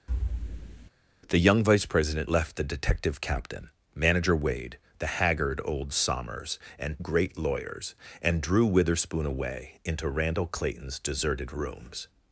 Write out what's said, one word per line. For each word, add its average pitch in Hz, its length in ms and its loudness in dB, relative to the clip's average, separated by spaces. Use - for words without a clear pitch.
The 95 100 4
young 101 260 8
vice 107 220 6
president 78 440 0
left 82 280 2
the 78 80 -2
detective - 560 0
captain, - 500 -6
Manager 85 420 4
Wade, 65 420 -4
the 82 80 -4
haggard 76 580 0
old 69 280 -4
Somers, 60 640 -4
and 73 200 -8
great 85 400 0
lawyers, - 580 -4
and 85 220 2
drew 98 240 4
Witherspoon 85 580 2
away 65 600 -6
into 80 220 -4
Randall 80 400 0
Clayton's 67 520 -6
deserted 69 520 -4
rooms. 55 580 -8